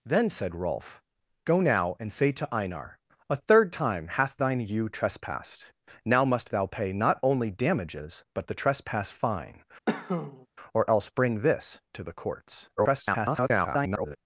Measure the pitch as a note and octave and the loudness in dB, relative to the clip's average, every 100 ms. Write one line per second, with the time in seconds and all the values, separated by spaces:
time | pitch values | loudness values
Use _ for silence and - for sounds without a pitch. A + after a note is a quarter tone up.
0 | A#2 F3 A3+ - F#2+ E2+ F2+ B1 - - | 2 2 2 0 -4 -2 -4 -4 -8 -20
1 | _ _ _ _ - F3 E3+ G#2 F2 F2+ | _ _ _ _ 0 4 4 4 2 -4
2 | G#2+ - C#3+ C3+ D3+ A2+ G2 E2 B1 - | -6 2 2 0 -4 -2 -4 -6 -12 -18
3 | _ _ _ C#3+ - A3 G3 - C#3 F#2 | _ _ _ -6 6 6 6 0 -2 -2
4 | E2 - C3+ - C3 B2+ G#2 G#2+ A2 - | -4 0 0 0 0 0 -2 -2 -2 -2
5 | G#2 - - C#2 - - - _ _ - | -2 -2 -8 -8 -10 -16 -18 _ _ -8
6 | A2 B2 C3+ A#2+ - G#2 F#2+ - G2 G2 | 2 4 4 0 0 -2 -2 -2 -4 0
7 | A#2+ - C3 C3+ A2+ F#2 B2+ E3 E2 C#2+ | 0 2 0 0 -2 -2 0 0 -4 -10
8 | D2+ - _ - - D3+ C#3 C#3 - A2 | -12 -14 _ -8 -6 0 0 0 -4 -4
9 | G2 - B2 F#2+ A#1+ - _ - - - | -4 -4 -2 -2 -8 -16 _ -6 -4 -4
10 | - F3 D3 C3+ - - - A2+ - A2 | -4 -6 -6 -14 -20 -20 -4 0 4 2
11 | - - B2+ G#2+ C#3 - - - _ - | 2 0 0 2 0 0 -4 -10 _ -12
12 | E2+ - G#2 - - - - - G#2+ C#3 | -12 -8 -8 -8 -12 -16 -10 0 2 2
13 | - G2 G#2+ D3+ B2+ A2 A#2+ C3+ C#3 G2 | 0 0 0 0 2 2 2 0 0 -2
14 | D3 C#3 | -4 -8